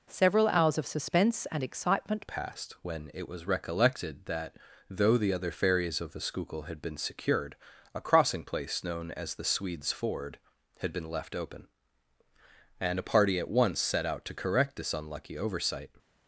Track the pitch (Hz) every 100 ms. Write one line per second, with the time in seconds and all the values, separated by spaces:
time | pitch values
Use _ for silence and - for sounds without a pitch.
0 | _ - 185 202 220 170 160 156 139 151
1 | - 175 214 - - 156 131 - 180 196
2 | - 208 - - - - - - 87 80
3 | 76 87 90 87 82 92 - 87 127 -
4 | 82 73 - 82 80 - - - _ 95
5 | 104 120 104 92 87 - 95 92 87 82
6 | 82 85 - - 85 78 76 80 82 78
7 | - - - 113 71 - - - - -
8 | - 160 143 85 - 80 69 - 87 85
9 | 82 - 85 - - - 98 82 71 -
10 | 117 80 71 - _ _ _ _ 87 87
11 | 80 80 - 90 82 - - _ _ _
12 | _ _ _ _ - - _ - 90 90
13 | - 110 101 90 85 113 110 82 - 87
14 | 82 76 - - 92 104 139 - 80 78
15 | 76 76 - 76 104 90 - 73 - -
16 | _ _